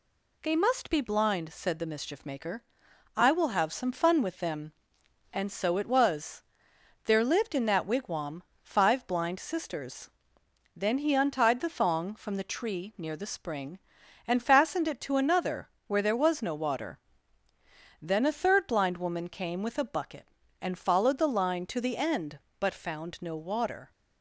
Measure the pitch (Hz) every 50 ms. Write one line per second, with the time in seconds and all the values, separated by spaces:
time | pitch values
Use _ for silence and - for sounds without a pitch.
0 | _ _ _ _ _ _ _ _ - 311 320 320 370 453 508 - - - - 302
1 | 247 - 208 208 220 214 202 175 165 156 - - - 185 160 160 165 160 156 143
2 | - - 143 - - 151 139 139 - 165 190 - _ _ _ _ _ _ - _
3 | _ _ _ 214 233 254 311 349 339 254 208 185 160 156 - - - 254 247 -
4 | - 330 339 311 233 185 - - 180 170 156 151 151 156 _ _ _ _ _ _
5 | _ _ _ _ _ _ - 196 196 202 - - - 175 175 196 208 190 247 262
6 | 247 196 160 151 - - - - _ _ _ _ _ _ _ _ _ _ _ _
7 | _ - 220 220 226 254 320 392 453 - - 277 226 220 202 185 - 185 226 269
8 | - - 170 151 147 143 156 175 - _ _ _ _ - - 208 190 208 247 262
9 | - - 180 170 170 170 180 - - - - 330 - - - 151 135 131 - -
10 | - - _ _ _ _ _ _ _ _ _ _ _ _ _ 165 185 208 247 277
11 | 294 302 277 269 277 285 - 269 240 226 247 247 320 330 - - 226 180 160 160
12 | 170 196 214 - - 214 202 196 190 - - - 247 226 196 175 180 214 _ -
13 | 165 160 156 156 196 - - - _ 175 156 143 135 139 175 - _ _ _ _
14 | - - - - _ - 247 247 - - 269 269 320 - - 370 320 226 269 -
15 | - - 277 269 269 285 349 359 285 165 123 92 - _ _ _ _ _ 202 202
16 | 196 208 220 240 285 320 320 - 233 175 156 151 156 151 135 120 113 90 - _
17 | _ _ _ _ _ _ _ _ _ _ _ _ _ _ - - - - - _
18 | 151 160 190 214 247 302 294 - - 370 381 392 - - 240 208 190 180 180 175
19 | 180 175 175 170 175 175 - - 190 170 175 185 202 233 - - 269 220 - 151
20 | 143 _ - 143 - _ _ _ _ _ _ _ - 185 180 - - - 175 185
21 | 214 254 285 - 330 302 247 202 185 180 180 180 180 - - 247 226 254 - -
22 | 277 330 311 214 160 147 147 - _ _ _ _ 196 196 180 - - 180 156 151
23 | 160 175 - - 180 170 160 156 156 175 202 233 240 - - 98 135 _ _ _
24 | _ _ _ _